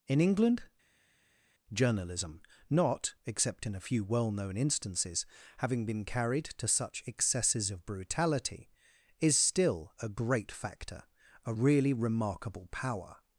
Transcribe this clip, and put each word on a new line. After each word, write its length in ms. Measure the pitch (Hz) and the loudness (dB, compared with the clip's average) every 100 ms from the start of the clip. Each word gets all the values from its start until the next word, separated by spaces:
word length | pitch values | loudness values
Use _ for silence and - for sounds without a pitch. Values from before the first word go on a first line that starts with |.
| - | 2
In 120 | 147 | 4
England, 440 | 175 196 233 240 - _ _ _ _ _ _ _ _ _ _ | 4 6 4 2 -2 _ _ _ _ _ _ _ _ _ _
Journalism, 680 | 110 123 107 87 90 87 78 - - - | 2 2 2 -2 -6 -6 -10 -20 -20 0
not, 460 | 151 151 - - - | 2 4 0 -6 -8
except 420 | - 104 120 - 113 | -8 -2 -2 -2 -8
in 80 | |
a 60 | 95 | -8
few 240 | - 120 | -2 -2
well 260 | 98 117 113 | 2 0 0
known 260 | 101 98 95 | -2 -4 -2
instances, 680 | 147 - 104 90 90 85 - - - - | 0 0 -4 -4 -4 -4 -8 -16 -20 -6
having 280 | 123 120 | -2 0
been 200 | 110 107 | -2 -4
carried 400 | 101 127 117 139 | -2 -2 0 0
to 220 | 156 - 110 | -4 -6 0
such 360 | - 120 - - | 0 -2 -8 -12
excesses 640 | - - 127 110 120 98 | -2 0 2 0 0 -2
of 140 | 95 | -6
brutality, 840 | - 98 92 - 165 139 - 87 - _ _ _ _ _ | -8 -8 -4 0 2 0 -4 -10 -18 _ _ _ _ _
is 180 | 160 147 | 2 4
still 560 | - - 180 87 78 - | 2 4 2 2 -8 -8
a 60 | 113 | -8
great 440 | 101 113 127 98 | -4 0 0 -2
factor, 520 | - 107 - - - - _ - - | -10 -10 -10 -14 -14 -16 _ -20 -12
a 80 | - | -6
really 420 | 110 135 147 135 | 2 4 6 4
remarkable 760 | 123 117 113 107 85 - 95 92 | 2 0 2 0 -4 -8 -10 -10
power. 520 | - 131 107 87 - _ | -6 -4 -6 -10 -20 _